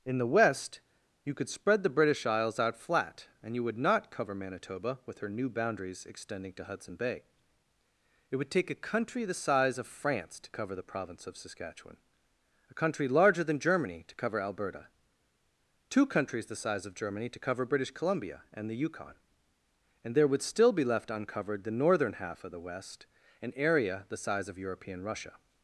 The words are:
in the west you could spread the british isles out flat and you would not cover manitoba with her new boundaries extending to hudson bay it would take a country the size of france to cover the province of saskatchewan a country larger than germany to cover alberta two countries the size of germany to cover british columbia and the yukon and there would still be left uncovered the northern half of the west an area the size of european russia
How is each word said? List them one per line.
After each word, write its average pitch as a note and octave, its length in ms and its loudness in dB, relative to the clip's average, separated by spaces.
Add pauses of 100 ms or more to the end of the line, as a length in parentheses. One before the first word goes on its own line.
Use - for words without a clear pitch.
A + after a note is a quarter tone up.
in C3 120 0
the B2 100 2
west D#3 540 6 (440)
you C#3+ 100 -2
could - 140 -4
spread G3+ 340 2
the F#3 60 2
british D3 360 4
isles A2 340 2
out A2+ 160 2
flat - 520 -2 (160)
and A2 100 -8
you B2 100 -2
would A2+ 140 -2
not F3 320 2
cover - 240 -6
manitoba F#2+ 720 -6
with - 140 -10
her G#2 100 -6
new A#2+ 200 -4
boundaries G2+ 580 -4
extending F#2+ 460 -10
to F#2 100 -12
hudson F#2 320 -10
bay A#2 300 -4 (1040)
it C3+ 60 -2
would C#3 120 -4
take F3+ 220 0
a - 180 -8
country A#3 360 0
the F3+ 100 -4
size C3 420 4
of B2 80 -6
france A#2+ 540 -4
to - 100 -20
cover G2+ 240 -6
the F#2 180 -10
province F2 360 -8
of F2+ 100 -12
saskatchewan - 600 -14 (760)
a - 40 -20
country D3+ 320 0
larger E3+ 360 8
than D3+ 160 0
germany B2 480 0
to - 80 -20
cover A2 260 -2
alberta F#2+ 460 -6 (1040)
two C#4 160 6
countries C3 400 0
the A2 80 -8
size G#2 320 -4
of F#2+ 80 -12
germany G#2+ 340 -4
to - 160 -14
cover B2+ 200 0
british C3+ 260 0
columbia C3 500 -4 (100)
and G#2+ 160 -6
the A2 100 -4
yukon B2+ 380 -6 (880)
and A#2 120 -6
there D3+ 120 8
would C3+ 140 2
still A#3 300 6
be E3 140 2
left A#2 260 0
uncovered G#2 520 -4
the A2 140 -2
northern D3 360 4
half F2 300 -8
of F2+ 80 -12
the E2+ 140 -12
west F2+ 400 -12 (360)
an A#2+ 140 -6
area B2+ 540 2
the A2 80 -6
size G2+ 300 -2
of F#2 100 -10
european F#2+ 440 -8
russia G2+ 320 -8 (300)